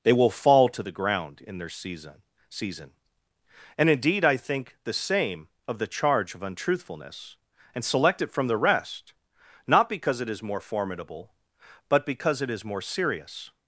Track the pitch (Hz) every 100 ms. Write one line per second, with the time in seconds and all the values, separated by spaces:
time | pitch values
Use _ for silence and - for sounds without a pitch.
0 | 113 120 120 - 143 139 123 - 98 85
1 | 98 98 78 73 - 92 85 - 95 82
2 | 76 73 _ _ _ - 104 82 71 _
3 | _ _ _ _ _ - - - 160 143
4 | 131 196 160 131 - 139 123 _ - -
5 | - 196 127 82 80 _ - 113 107 -
6 | 147 131 92 87 98 90 - 180 - 80
7 | 67 - - - _ _ _ 123 - 131
8 | 156 190 160 - 127 110 165 139 - -
9 | - _ _ _ _ - - 165 226 196
10 | 151 123 113 104 110 101 - 107 98 87
11 | 82 80 - _ _ _ - - _ 143
12 | 147 127 165 139 135 110 104 98 - -
13 | 170 90 71 - - _